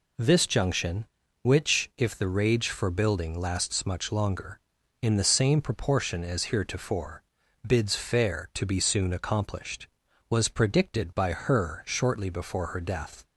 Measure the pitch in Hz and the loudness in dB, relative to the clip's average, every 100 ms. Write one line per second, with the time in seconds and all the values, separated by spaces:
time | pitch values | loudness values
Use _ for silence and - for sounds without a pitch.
0 | _ - 117 175 - - 92 - 87 95 | _ 0 4 6 6 2 2 0 -2 -4
1 | 110 _ _ _ 120 147 147 - - - | -8 _ _ _ 4 4 4 0 -2 -2
2 | 113 - 95 95 107 117 - - 101 90 | -2 0 0 2 4 2 0 -2 -2 2
3 | 107 98 80 85 90 90 - - - 90 | 2 0 -2 -4 -2 -2 -2 -4 -4 -4
4 | - 107 104 92 - - _ _ _ _ | -2 0 0 0 -6 -16 _ _ _ _
5 | 117 104 95 - 135 151 - 117 - 139 | 0 2 2 2 4 2 0 -4 0 0
6 | - 87 85 90 - 113 90 95 - 95 | 0 -6 -4 -6 -2 -2 -2 -8 -6 -6
7 | 76 - _ _ _ _ 104 120 104 - | -6 -14 _ _ _ _ 2 2 2 -4
8 | - 120 110 80 82 - 98 95 - 104 | 0 0 0 -2 -8 -6 -2 0 0 0
9 | 92 87 - 107 101 - - - - _ | 0 -2 -2 -2 -2 -8 -10 -12 -14 _
10 | _ _ _ 113 110 - 110 160 190 113 | _ _ _ 0 0 2 4 4 2 -4
11 | 90 - 92 85 - 127 82 85 - - | -4 -2 -2 -2 2 2 2 -8 -8 -2
12 | 127 123 95 87 - 95 85 92 87 87 | 0 0 -4 -6 -6 -6 -4 -6 -4 -6
13 | 78 - - | -6 -16 -20